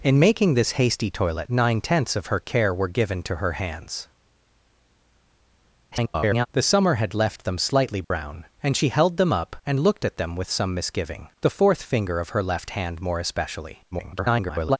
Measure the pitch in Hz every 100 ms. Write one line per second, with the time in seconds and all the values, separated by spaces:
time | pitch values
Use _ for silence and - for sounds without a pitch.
0 | 139 139 180 220 196 120 113 - 123 -
1 | 104 - 90 80 80 123 120 113 - 170
2 | 120 104 - 98 - 120 104 90 95 90
3 | 101 90 - 87 95 76 92 78 - -
4 | - _ _ _ _ _ _ _ _ _
5 | _ _ _ _ _ _ _ _ _ -
6 | 117 78 107 117 123 - - 202 190 117
7 | 107 104 110 - - 92 - 135 135 98
8 | 87 85 73 80 - _ 143 135 143 147
9 | 175 175 180 92 82 - - 139 170 -
10 | - - 85 85 92 - 95 90 - -
11 | 80 78 - _ 147 - 196 180 - 120
12 | 92 85 85 - 92 87 - 107 87 82
13 | 90 85 85 - 78 - 78 - _ 87
14 | - 82 95 117 92 80 80